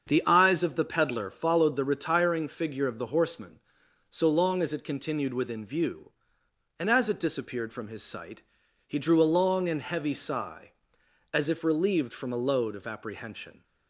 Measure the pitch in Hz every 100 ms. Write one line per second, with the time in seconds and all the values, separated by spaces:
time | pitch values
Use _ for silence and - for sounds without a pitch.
0 | - 151 160 175 185 175 170 139 - 165
1 | 151 117 98 - 165 170 156 135 135 139
2 | - 170 175 165 151 - 165 135 135 113
3 | 117 151 156 - 92 - _ _ _ _
4 | _ - 160 156 185 185 156 147 - 139
5 | 156 156 139 123 123 113 104 151 147 80
6 | - _ _ _ _ _ _ _ 185 247
7 | 233 185 160 - 120 123 113 123 107 110
8 | - 98 85 110 _ _ _ _ _ 147
9 | 151 165 160 170 185 185 180 156 - 170
10 | 147 135 - 131 95 82 - _ _ _
11 | _ _ _ 151 147 160 160 156 196 180
12 | 123 - 131 120 127 131 113 101 117 107
13 | 113 101 113 - - - _ _